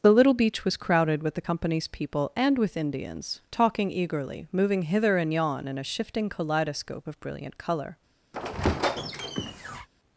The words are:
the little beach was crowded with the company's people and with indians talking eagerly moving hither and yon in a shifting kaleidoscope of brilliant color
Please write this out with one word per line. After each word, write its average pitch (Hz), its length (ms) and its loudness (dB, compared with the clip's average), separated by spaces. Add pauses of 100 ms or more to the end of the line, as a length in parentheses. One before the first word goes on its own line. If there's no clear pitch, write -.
the 208 80 10
little 262 220 8
beach 233 320 2
was 185 120 0
crowded 160 440 2
with 156 140 -4
the - 120 -6
company's 165 440 -2
people 143 480 -4
and 269 200 2
with 214 200 0
indians 139 640 -6 (100)
talking 214 400 2
eagerly 160 600 -4
moving 190 300 2
hither 202 340 2
and 160 160 2
yon 151 340 0
in 135 100 -6
a 135 60 -6
shifting 214 460 -4
kaleidoscope 156 800 -4
of 151 140 -12
brilliant 143 360 -10
color 156 400 -4 (2250)